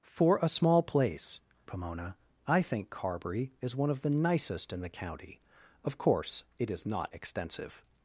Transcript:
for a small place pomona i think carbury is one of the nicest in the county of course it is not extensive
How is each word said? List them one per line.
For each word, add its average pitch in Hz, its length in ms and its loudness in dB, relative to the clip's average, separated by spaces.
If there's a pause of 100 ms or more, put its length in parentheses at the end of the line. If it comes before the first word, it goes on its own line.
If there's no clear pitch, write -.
for 175 400 4
a 165 80 2
small 170 360 6
place 117 560 0 (240)
pomona 87 540 -8 (300)
i 170 140 4
think 107 280 -4
carbury 92 640 -4 (100)
is 123 140 -4
one 139 140 0
of 135 120 -2
the 147 80 0
nicest 151 640 0
in 90 80 -6
the 87 80 -6
county 85 500 -10 (440)
of - 140 -4
course - 460 2 (140)
it 113 120 -4
is 90 160 -6
not 101 280 -4
extensive - 720 -8 (200)